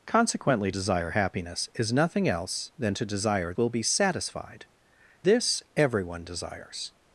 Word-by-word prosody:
Consequently 220 - +3
desire 95 -3 -1
happiness 95 -4 -1
is 120 -2 -1
nothing 165 +7 +3
else - - -3
than 100 - -1
to - - -3
desire 100 -4 -1
will 120 0 +2
be 115 -1 -2
satisfied. 190 - 0 0.6
This 225 +6 +4
everyone 95 - +1
desires. 85 0 -9
105 Hz, 125 wpm, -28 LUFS, 95-150 Hz, 0.6 s, This